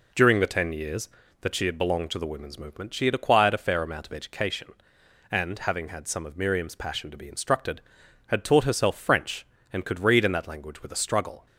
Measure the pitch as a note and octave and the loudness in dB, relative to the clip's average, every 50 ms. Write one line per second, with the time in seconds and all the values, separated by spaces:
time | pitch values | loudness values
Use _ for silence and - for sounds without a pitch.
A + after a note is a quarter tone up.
0 | _ _ _ - B2+ B2 A2+ G2+ F#2+ - - G#2+ F2 E2 D#2+ D#2 D#2 D2+ D#2 A2 | _ _ _ 6 8 8 8 6 4 2 2 0 0 0 -2 -6 -6 -4 -4 -6
1 | - - _ _ _ _ _ _ - F#2 - - G2 F2+ E2 D#2+ F2+ F2 F2 E2+ | -8 -10 _ _ _ _ _ _ -6 -6 -4 -2 -2 -2 -2 -4 -4 -2 -2 -2
2 | E2+ D#2+ - F2+ E2+ D#2 D2+ D2 D2 D2 D2 D2+ D2+ D2+ _ - F#2+ A2+ - - | -2 -6 -6 -6 -6 -6 -8 -10 -12 -14 -14 -14 -14 -14 _ -12 -12 -12 -6 -2
3 | C3 B2+ B2+ B2+ - - B2 G#2+ G#2 G#2 G#2 - - - F2+ E2+ D#2+ D#2+ D#2+ D2+ | -2 -2 -2 -2 2 6 6 8 8 6 4 0 0 0 0 0 -2 -4 -8 -10
4 | D2+ - D2+ D2+ - - - - G#2+ F#2+ - - - - - _ _ _ _ _ | -10 -12 -12 -12 -12 -14 -6 -4 -4 -4 -4 -6 -10 -14 -20 _ _ _ _ _
5 | _ _ _ _ _ _ - F#2+ F2 E2+ G2 - - G2+ F2+ E2+ D#2+ D2+ D#2 D#2 | _ _ _ _ _ _ -2 -2 -2 -2 -6 -4 -2 -2 -2 -2 -6 -8 -12 -12
6 | - - - F#2 D#2+ D2+ D2 F2 F#2+ G2 F#2+ F2+ E2 D#2+ - _ - E2 D2+ - | -10 -8 -8 -6 -8 -8 -6 -2 0 0 0 0 -2 -6 -10 _ -8 -8 -8 -8
7 | - D#2 D2 C#2+ C#2+ C#2+ - - - - C3+ - - - D#2+ - _ _ _ _ | -10 -10 -14 -14 -14 -12 -12 -12 0 0 0 0 0 -8 -8 -8 _ _ _ _
8 | - - _ _ _ - A#2 G#2 - - D3 D3+ B2+ C#3 A#2+ - A2+ G2+ - - | -20 -20 _ _ _ -2 -2 -2 2 4 4 6 6 4 0 2 0 0 0 -2
9 | - - C3+ E2+ - - - - - _ _ _ _ _ - F#2+ F#2 - F#2 F2 | 2 2 2 2 2 -4 -10 -10 -12 _ _ _ _ _ -8 -8 -4 -4 -6 2
10 | F#2 A2 A#2+ A#2+ G#2 G2 F2+ E2+ - E2 D#2+ D2+ - D#2 D2+ - - - - - | 4 6 6 6 6 4 0 0 -4 -6 -12 -12 -12 -14 -14 -14 -14 -8 -6 -6
11 | - - A2+ G#2 G2 - - - _ _ _ | -4 0 0 0 0 -2 -12 -14 _ _ _